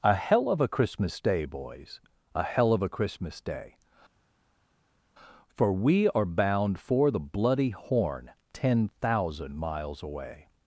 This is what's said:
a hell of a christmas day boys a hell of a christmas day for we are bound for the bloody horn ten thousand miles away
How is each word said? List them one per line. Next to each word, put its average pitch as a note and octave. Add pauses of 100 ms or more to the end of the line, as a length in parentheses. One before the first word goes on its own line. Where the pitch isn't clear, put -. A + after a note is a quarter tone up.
a G#2
hell A#3+
of F#3
a C#3
christmas -
day F2+
boys C2 (320)
a E2+
hell A2+
of G#2
a F#2+
christmas F#2
day C#2+ (1700)
for G#2
we D#3
are G#2+
bound G2+
for C#3
the G#2+
bloody A#2+
horn E2+ (200)
ten A#2 (100)
thousand D#2+
miles D#2
away C#2 (160)